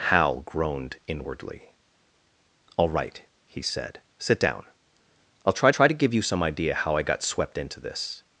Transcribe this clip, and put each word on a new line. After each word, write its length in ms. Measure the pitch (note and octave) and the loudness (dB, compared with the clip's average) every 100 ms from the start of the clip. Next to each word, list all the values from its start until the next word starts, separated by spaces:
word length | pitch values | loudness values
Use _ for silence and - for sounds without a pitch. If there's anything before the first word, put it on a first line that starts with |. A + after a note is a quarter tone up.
| - | 4
Hal 320 | F#2 D2+ B1+ | 4 4 0
groaned 520 | C#2 D#2+ D#2+ C#2 C2 - - | -6 -2 -2 -2 -8 -10 -8
inwardly. 600 | D#2 C#2 - - - - _ _ _ _ _ _ _ _ _ _ - | -6 -6 -10 -12 -14 -20 _ _ _ _ _ _ _ _ _ _ 2
"All 120 | E2+ | 2
right," 320 | D#2 C2 - _ _ _ | 2 -4 -10 _ _ _
he 120 | - | -10
said, 380 | - - A#1+ - _ _ | -6 -6 -8 -14 _ _
"sit 200 | - A2+ | -2 2
down. 260 | E2 G#1+ - _ _ _ _ _ _ _ | 2 0 -14 _ _ _ _ _ _ _
I'll 80 | - | -2
try 180 | F#2 C3 | 4 4
try 180 | C#3 C#3+ | 6 4
to 80 | |
give 180 | D3+ C3+ | 6 2
you 100 | A#2 | 2
some 200 | - F#2 | 0 0
idea 320 | E2 D2+ D#2 | 0 0 -2
how 220 | C#2 D#2+ D2+ | 0 0 0
I 60 | |
got 200 | D2+ D2 | 0 -2
swept 360 | - - E2+ D2+ | -2 -2 -2 -4
into 220 | C#2 - | -8 -10
this." 420 | - - - - _ _ | -10 -10 -12 -12 _ _